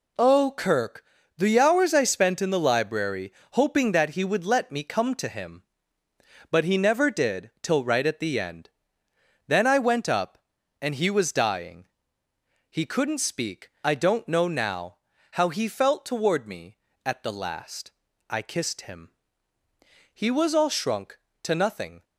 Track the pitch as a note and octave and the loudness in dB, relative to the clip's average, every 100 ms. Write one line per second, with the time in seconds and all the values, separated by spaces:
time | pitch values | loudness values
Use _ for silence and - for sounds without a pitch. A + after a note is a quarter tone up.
0 | _ - B3 C#4 C#4 C4+ G3 C#3+ A2+ - | _ 2 4 4 2 -2 0 2 0 -10
1 | _ _ _ - G3+ A3 C#4+ F4+ F4+ D4+ | _ _ _ -2 2 6 6 6 4 2
2 | B3 - F#3 F3+ F#3+ F#3+ D3 A#2 G#2 A2 | 2 2 2 2 -2 0 2 2 0 -2
3 | G2+ F#2+ F#2+ _ _ - C#4+ D4 B3 E3+ | -2 -4 -10 _ _ 0 2 2 2 2
4 | D#3 F3 F#3+ G3+ E3+ B3 - C#3+ D3 - | 0 -2 -2 -2 0 -2 -2 -10 -4 -2
5 | B3 B3+ A#2+ A2 F2 E2+ _ _ _ _ | -2 -2 -6 -8 -12 -14 _ _ _ _
6 | _ _ _ - - D#3+ D#3+ F#3+ G3 A3+ | _ _ _ -20 0 0 2 2 2 2
7 | D4 G3+ A#2+ F#2 G#2 _ - D#3 B2 A#2+ | 0 0 -2 -2 -12 _ 0 0 2 2
8 | D3 D#3 E3 B2 F2+ E2 - _ _ _ | 0 -2 -4 -2 -4 -10 -20 _ _ _
9 | _ _ _ _ - D#3 B3 C#4 A#3+ A#3+ | _ _ _ _ 0 2 4 2 2 0
10 | G3 A2 F#2 _ _ _ _ _ C#3+ C3+ | 0 -2 -2 _ _ _ _ _ -8 -2
11 | F3+ G3+ E3+ - A2+ F#2 F2 E2+ F2+ _ | 0 2 0 0 0 -2 -8 -18 -20 _
12 | _ _ _ _ _ _ _ - D#3+ A#3 | _ _ _ _ _ _ _ -6 -4 -2
13 | C#4+ D4+ - - A2 F2+ - _ D3+ C#3+ | -2 -2 -4 -4 -8 -8 -20 _ -4 0
14 | E3+ A#3 - E3 F3 D3+ A2 F2+ F2 _ | 2 0 -2 -2 0 -2 -4 -6 -10 _
15 | _ _ _ - F3+ D#3+ A3 - C4+ D4 | _ _ _ -2 0 0 -6 0 0 0
16 | - A#3+ G#3+ D#3 A2 F2+ E2+ _ _ _ | -4 -2 0 0 -4 -14 -16 _ _ _
17 | C3 B2 A#2 G2+ F#2 D#2+ - - - _ | -6 -4 -8 -6 -8 -8 -12 -16 -16 _
18 | _ _ _ A2 - E3+ D#3+ - - F2 | _ _ _ -8 -6 -6 -6 -10 -14 -18
19 | E2 _ _ _ _ _ _ _ _ _ | -20 _ _ _ _ _ _ _ _ _
20 | _ _ G#3+ B3+ E4 D#4 D4+ - C#3+ G#2 | _ _ -2 0 2 2 0 -2 -2 -4
21 | G2 - _ _ - E3 G#3 - F2 E2+ | -6 -20 _ _ -4 -2 -2 -4 -12 -12
22 | _ | _